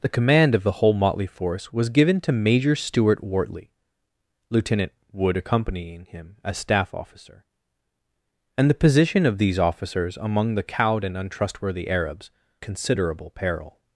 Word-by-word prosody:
The 135 - -1
command 140 +2 +5
of 95 - -1
the 100 - +1
whole 110 +2 +4
motley 100 -1 0
force 90 0 -7
was 115 0 -1
given 150 +9 +4
to - - -1
Major 125 +6 +3
Stuart 115 -7 +1
Wortley, 95 -2 -5 0.8
Lieutenant 110 -4 0 0.2
Wood 95 -2 -1
accompanying 90 -4 -4
him 85 +2 -18
as - - -6
Staff - - 0
Officer; - - -15 1.1
and 135 +1 +5
the 150 - +2
position 165 +3 +5
of 110 -6 0
these 95 -2 +1
officers 90 +1 -2
among 110 +1 -1
the 100 - -2
cowed 110 -1 0
and 95 -1 -5
untrustworthy 95 -1 -6
Arabs 90 -2 -4 0.3
considerable 95 -4 -4
peril. - - -6
105 Hz, 145 wpm, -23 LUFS, 95-115 Hz, 1.1 s, command